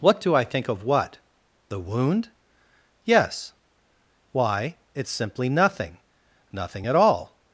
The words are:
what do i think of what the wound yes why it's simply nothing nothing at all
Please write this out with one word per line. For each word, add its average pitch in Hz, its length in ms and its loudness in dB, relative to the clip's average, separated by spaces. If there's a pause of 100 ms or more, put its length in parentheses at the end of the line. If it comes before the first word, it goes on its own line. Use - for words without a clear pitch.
what 202 180 6
do 180 140 0
i 131 100 4
think 127 240 -4
of 104 160 -4
what 127 360 -2 (500)
the 101 100 -8
wound 127 520 -2 (720)
yes - 500 0 (760)
why 117 480 -2 (160)
it's 135 160 -8
simply 123 360 -4
nothing 139 520 0 (520)
nothing 95 360 -8
at 131 100 0
all 165 460 2 (120)